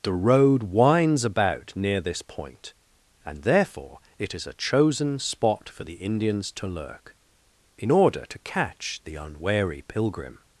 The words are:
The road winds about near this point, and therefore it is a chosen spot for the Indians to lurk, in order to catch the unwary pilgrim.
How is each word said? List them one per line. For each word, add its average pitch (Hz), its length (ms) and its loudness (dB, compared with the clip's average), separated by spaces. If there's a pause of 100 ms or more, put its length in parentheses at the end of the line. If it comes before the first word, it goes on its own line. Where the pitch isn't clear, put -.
The 95 100 -2
road 127 500 4
winds 135 600 4
about 98 520 -2
near 98 260 0
this 85 220 -6
point, - 500 -14 (500)
and 73 200 -12
therefore 104 560 0 (180)
it 104 160 -6
is 87 140 -10
a 67 60 -12
chosen 143 680 0
spot - 500 -2
for - 140 -16
the 80 100 -12
Indians 104 600 -4
to - 140 -10
lurk, 82 480 -12 (600)
in 110 140 -2
order 151 380 4
to - 100 -16
catch - 640 -6
the 80 100 -14
unwary 76 680 -2
pilgrim. 87 560 -6 (200)